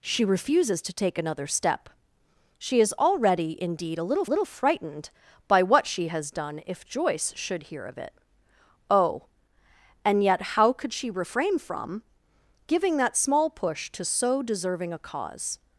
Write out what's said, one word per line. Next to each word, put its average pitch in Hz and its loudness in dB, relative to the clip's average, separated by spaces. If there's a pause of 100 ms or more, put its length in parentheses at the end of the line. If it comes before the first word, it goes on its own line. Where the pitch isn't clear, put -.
She - 0
refuses 214 2
to - -10
take 185 -2
another 156 -4
step; - -2 (680)
she - 0
is 214 4
already, 202 2
indeed, 165 -6
a 165 -4
little 294 -2
little 392 0
frightened 156 -4 (400)
by 190 6
what 208 4
she 170 -4
has 156 -4
done 151 -8
If - -10
Joyce 277 -2
should - -8
hear 131 -10
of 127 -12
it - -12 (760)
oh 190 4 (760)
And 202 4
yet 190 4
how 220 4
could 247 -8
she - -6
refrain 240 -2
from 165 -8 (640)
giving 330 2
that 247 0
small 302 2
push - -6
to - -8
so 254 0
deserving 180 -4
a 160 -8
cause? - -8 (220)